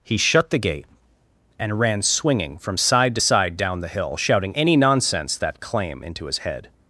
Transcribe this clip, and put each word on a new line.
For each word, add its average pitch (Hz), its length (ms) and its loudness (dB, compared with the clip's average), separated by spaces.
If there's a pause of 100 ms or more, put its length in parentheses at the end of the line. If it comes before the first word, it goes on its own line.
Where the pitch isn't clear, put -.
He 113 140 -2
shut - 320 2
the 160 80 0
gate, 76 280 -4 (720)
and 107 200 -2
ran 110 220 2
swinging 101 560 0
from 98 200 -6
side 123 400 2
to 107 60 0
side 95 360 2
down 92 240 -2
the 85 80 -6
hill, 80 280 -4
shouting 98 400 0
any 156 220 4
nonsense 135 600 2
that 78 220 -4
claim 80 420 -4
into 82 240 -10
his 71 120 -6
head. 67 300 -8 (220)